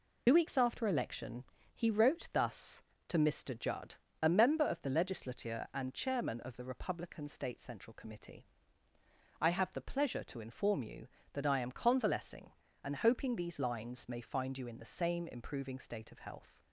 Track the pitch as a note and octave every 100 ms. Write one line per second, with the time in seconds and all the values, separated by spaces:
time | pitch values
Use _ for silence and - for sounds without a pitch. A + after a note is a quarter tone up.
0 | _ _ - D#4+ D#4+ - A#3+ - A3 D3+
1 | - - A#2 A#2 - _ - - A3+ G#3
2 | A#3 E4 - C#3+ A#2 - - - _ _
3 | - E3 D3+ - - A2+ B2+ F2+ - -
4 | _ _ E3 F#3 B3 D4+ C#4+ - C#3 C#3
5 | F#3 F#3 - - A#2 A2+ A2+ C3+ C3 -
6 | C4 C4 D#3+ A#2 B2+ A#2+ B2+ B2+ - E3+
7 | E3+ - D3 - C3 A#2 - A2 - -
8 | A2+ G#2+ - F#2+ - _ _ _ _ _
9 | _ _ _ _ E3 F3 F#3 - - C4
10 | C#4+ A2 - A#2+ A2 - G3+ F3+ A#2 A#2
11 | A2+ - - - C#3+ C3+ B2 - A#3+ B3+
12 | G#3 A#2+ - - - _ _ _ C#3 C#3+
13 | A3+ A#3+ B3+ A3 F3 - B2+ A#2 A#2 B2
14 | - B2 - C#3 C3 C3 B2 A2+ - -
15 | F3 F3 E3+ A#2+ - C#3 C3+ C3 - A2
16 | A2 - - G#2+ - - _